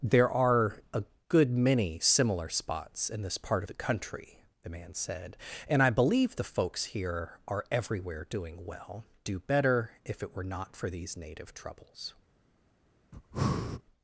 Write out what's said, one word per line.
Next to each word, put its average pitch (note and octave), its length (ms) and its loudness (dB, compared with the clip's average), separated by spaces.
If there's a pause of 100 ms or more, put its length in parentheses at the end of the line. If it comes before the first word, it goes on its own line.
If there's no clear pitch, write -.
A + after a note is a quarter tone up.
"There B2 300 6
are B2 460 4 (160)
a A2 100 0 (260)
good D3+ 220 6
many B2 480 4
similar F#2+ 500 2
spots - 600 -6
in A2 120 -6
this F#2+ 160 -4
part - 300 0
the - 60 -10
country," - 720 -6 (180)
the - 80 -12
man E2+ 240 -12
said, - 440 -8 (320)
"and C#3 120 4
I C3 80 6
believe F3+ 460 4
the - 80 -4
folks - 420 -2
here F2 640 -6
are G2+ 240 -4
everywhere F#2 580 -4
doing E2+ 360 -8
well, - 400 -12 (180)
do F#2+ 160 -4
better C3 520 2 (120)
if - 180 -8
it G2+ 140 -8
were F#2 80 -6
not F#2 320 -6
for - 140 -4
these F2 260 -8
native D#2 380 -14
troubles. - 600 -14 (1900)